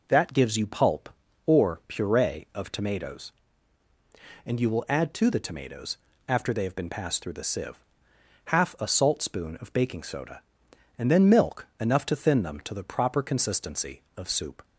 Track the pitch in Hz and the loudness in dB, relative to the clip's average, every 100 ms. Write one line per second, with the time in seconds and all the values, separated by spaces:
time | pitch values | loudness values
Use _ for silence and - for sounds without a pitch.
0 | _ 139 175 - 123 107 104 - 123 78 | _ 2 4 2 2 2 -4 2 2 2
1 | - _ _ _ - 156 98 82 - - | -10 _ _ _ 2 4 4 -2 -10 -4
2 | 101 117 104 76 - 101 98 - 104 98 | 2 2 2 -2 -12 -10 -8 -4 -4 -4
3 | 73 - - _ _ _ _ _ _ _ | -6 -12 -18 _ _ _ _ _ _ _
4 | _ - - - - 120 117 110 - 143 | _ -20 -20 -18 -8 -2 0 0 0 0
5 | 170 - 233 127 - 76 65 69 - - | 0 0 0 0 -4 -12 -12 -10 -10 -10
6 | _ _ - 123 - 110 95 92 85 - | _ _ -2 0 0 -2 -4 -4 -6 -6
7 | 90 - 90 80 - - 65 - _ _ | -6 -6 -6 -6 -4 -4 -6 -12 _ _
8 | _ _ _ _ - 170 180 - 110 - | _ _ _ _ 0 0 0 -2 -2 2
9 | 143 147 - 98 82 80 113 123 127 82 | 2 2 -4 -4 -8 -10 -4 -2 -2 -4
10 | - 69 64 - _ _ _ - _ - | -10 -10 -10 -16 _ _ _ -20 _ -4
11 | 120 175 196 226 80 - - _ 113 139 | 4 6 8 8 6 -4 -20 _ 2 2
12 | - 143 160 135 85 73 - 98 95 - | 2 0 4 2 0 -6 -10 -10 -6 -2
13 | 127 143 135 131 - 95 - 73 69 67 | 0 0 -2 -2 0 -2 -4 -6 -8 -10
14 | _ - 90 - 76 - _ | _ -12 -4 -4 -4 -12 _